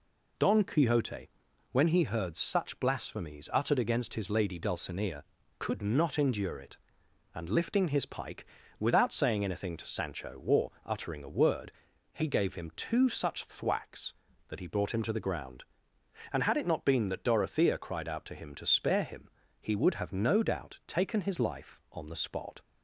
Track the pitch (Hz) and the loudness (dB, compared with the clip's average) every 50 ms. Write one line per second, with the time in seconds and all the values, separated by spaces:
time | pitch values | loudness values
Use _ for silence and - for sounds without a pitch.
0 | _ _ _ _ _ _ _ _ 143 175 214 220 202 - - 156 135 110 120 120 | _ _ _ _ _ _ _ _ 4 6 6 6 4 4 4 4 4 6 4 2
1 | - - - 64 65 - _ _ _ _ _ _ _ _ - 123 151 165 156 185 | 2 0 -8 -10 -12 -16 _ _ _ _ _ _ _ _ 2 4 4 6 4 4
2 | 151 98 101 113 98 87 80 - - - - 175 - - - _ - 127 135 - | 2 2 0 -2 -2 -2 -2 -2 -2 2 2 0 0 -2 -6 _ 0 0 0 0
3 | - - - 110 87 78 76 73 - - - 131 139 - 147 123 117 98 117 120 | -4 -6 -4 -4 -4 -4 -6 -10 -8 0 0 0 2 2 2 2 2 2 2 0
4 | 120 - - 113 101 - 104 110 107 92 92 85 87 104 92 85 - - 87 92 | 0 -2 -4 -4 -2 0 2 2 2 0 -2 -2 -2 -2 -2 -2 -4 -4 -2 -2
5 | 107 95 76 71 - _ _ _ _ _ _ _ - - 247 92 101 101 113 139 | -2 -2 -2 -6 -12 _ _ _ _ _ _ _ -4 -4 -2 0 0 2 4 2
6 | 170 151 - - 147 135 117 104 98 90 76 69 67 - - _ _ _ _ _ | 2 2 2 2 2 2 2 2 0 -2 -2 -6 -10 -14 -20 _ _ _ _ _
7 | _ _ _ _ _ _ _ 87 85 85 104 156 175 - - 202 190 151 135 143 | _ _ _ _ _ _ _ -8 -2 0 0 0 0 0 0 0 0 2 0 0
8 | 139 - - - 64 76 87 - - - - - - - - _ 107 113 139 190 | -2 -2 -8 -8 -8 -8 -10 -12 -16 -20 -20 -20 -20 -20 -8 _ 0 4 4 4
9 | 233 247 - - 151 127 110 104 101 95 90 87 - 90 85 78 - - - - | 4 2 2 0 2 2 2 2 0 -2 -2 -4 -4 -6 -6 -6 -4 -4 -2 -2
10 | 85 73 71 - - 64 - 64 73 98 143 127 76 - - - _ - 110 - | -2 -4 -6 -10 -10 -10 -12 -8 0 2 2 2 2 0 -8 -16 _ -6 -6 -4
11 | - - 80 73 71 69 78 104 151 156 101 67 - - - - _ _ _ _ | -4 -6 -6 -8 -8 -6 0 2 4 4 2 0 -8 -14 -18 -20 _ _ _ _
12 | _ _ _ - 160 147 131 113 101 92 - 92 85 85 - - - - 226 247 | _ _ _ -4 -2 0 2 0 0 0 -2 -6 -8 -6 -6 -6 -4 0 2 4
13 | 262 247 - - - 180 - - - - - - - 110 67 - - _ - - | 4 4 2 0 -2 -2 -2 -4 -10 -10 -12 -4 -2 -2 -2 -2 -4 _ -10 -8
14 | - - - _ _ _ _ _ _ _ 90 - 92 82 - 104 101 - - 113 | -8 -8 -10 _ _ _ _ _ _ _ -10 -8 -8 -2 0 0 0 2 0 -2
15 | 107 117 104 107 - 98 90 78 67 65 64 64 - _ _ _ _ _ _ _ | -2 -2 -4 -2 -2 -2 -2 -2 -4 -8 -12 -16 -20 _ _ _ _ _ _ _
16 | _ _ _ - - - - 131 127 302 349 302 226 175 165 139 _ 139 135 123 | _ _ _ -20 -12 -4 -2 -2 0 0 0 0 2 0 0 2 _ 2 4 4
17 | 107 95 95 95 _ 123 117 107 95 - - - 170 156 92 78 - - 92 85 | 2 0 -2 0 _ 2 4 4 2 2 2 2 4 4 2 0 -4 -4 -4 -4
18 | 80 80 78 78 _ - 80 80 82 73 71 - - - - - - 139 185 202 | -4 -4 -6 -6 _ -10 -10 -10 -10 -10 -10 -4 0 2 2 2 2 2 2 2
19 | 160 - - - - - _ _ _ _ _ _ - - 107 101 127 180 - 95 | 0 -2 -8 -14 -14 -20 _ _ _ _ _ _ -2 -2 0 4 4 2 2 2
20 | 101 - 95 95 104 123 170 226 214 135 92 69 55 - - - _ - - 170 | -6 -4 0 0 2 4 4 2 2 2 -2 -2 -6 -14 -18 -16 _ -4 0 0
21 | 196 - - 214 160 196 180 - 120 87 69 67 - - - _ _ _ - 85 | 0 2 0 -2 0 -2 0 0 0 0 0 -6 -14 -16 -20 _ _ _ -10 -10
22 | 76 76 82 - - - - 80 78 80 80 - _ _ _ _ | -8 -6 -4 -6 -6 -4 -4 -6 -6 -6 -14 -16 _ _ _ _